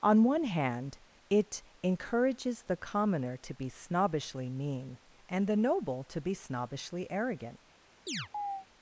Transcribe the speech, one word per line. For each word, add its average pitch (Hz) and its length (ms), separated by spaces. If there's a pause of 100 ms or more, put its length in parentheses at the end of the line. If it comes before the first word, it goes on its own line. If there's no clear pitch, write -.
On 214 200
one 294 220
hand 139 520 (320)
it 208 320 (220)
encourages 240 800
the 180 140
commoner 165 600
to - 160
be 131 160
snobbishly 156 800
mean, 131 480 (320)
and 190 160
the 214 100
noble 214 500
to - 140
be 175 140
snobbishly 139 800
arrogant. 185 500 (1200)